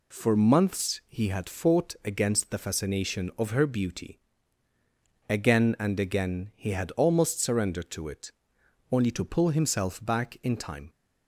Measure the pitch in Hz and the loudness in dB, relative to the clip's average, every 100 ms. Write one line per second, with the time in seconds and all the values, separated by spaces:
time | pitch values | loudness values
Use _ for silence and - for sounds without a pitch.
0 | _ - 117 107 107 147 185 - - - | _ -4 2 6 6 6 4 0 -6 -8
1 | _ - 104 95 87 - 165 170 170 - | _ -4 -2 -2 -6 0 2 2 0 -10
2 | - 101 104 104 - 101 101 92 98 98 | -8 -2 0 0 -2 -8 -4 -4 -2 -2
3 | 95 - 90 - 110 120 151 107 92 - | -2 -4 -6 -4 -4 0 0 0 -4 -6
4 | - - _ _ _ _ _ _ _ _ | -16 -20 _ _ _ _ _ _ _ _
5 | _ _ - 107 117 113 117 - 104 101 | _ _ -4 0 4 6 4 2 -2 -2
6 | 98 98 92 90 98 _ 107 92 90 - | 0 0 0 -4 -8 _ -6 -4 -4 2
7 | 160 170 160 - - 120 101 87 82 - | 4 4 2 -2 -2 0 0 -4 -8 -10
8 | 78 69 - _ _ _ _ _ _ 127 | -10 -12 -18 _ _ _ _ _ _ 0
9 | 120 - 90 - 170 151 156 - 95 - | 2 0 -2 0 2 2 0 0 -4 -4
10 | 113 113 123 - 131 117 - 73 76 _ | -4 -2 -4 -6 -4 -4 -6 -12 -14 _
11 | _ _ | _ _